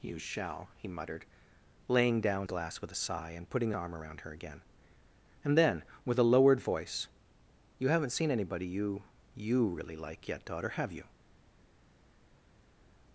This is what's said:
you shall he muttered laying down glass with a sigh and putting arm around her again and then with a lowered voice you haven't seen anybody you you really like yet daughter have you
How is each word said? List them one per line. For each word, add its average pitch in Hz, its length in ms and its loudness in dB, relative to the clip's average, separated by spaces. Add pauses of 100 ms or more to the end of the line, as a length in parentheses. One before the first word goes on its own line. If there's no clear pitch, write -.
you - 160 -8
shall 82 580 -8
he - 120 -12
muttered 82 380 -8 (640)
laying 123 340 4
down 98 260 0
glass 85 380 -6
with 85 100 -10
a - 40 -14
sigh 82 360 -6
and 85 180 -12
putting 117 240 0
arm 87 200 -6
around 78 280 -12
her 80 80 -12
again 78 320 -14 (800)
and 147 140 6
then 117 260 4 (200)
with 123 140 2
a 123 60 8
lowered 131 360 8
voice 85 480 -4 (720)
you 131 100 0
haven't 151 220 2
seen 160 200 0
anybody 92 360 -2
you 101 380 -4 (300)
you 113 340 2
really 82 280 -6
like 78 320 -10
yet 90 160 -6
daughter 92 260 -4
have 123 220 -4
you 76 120 -10 (2000)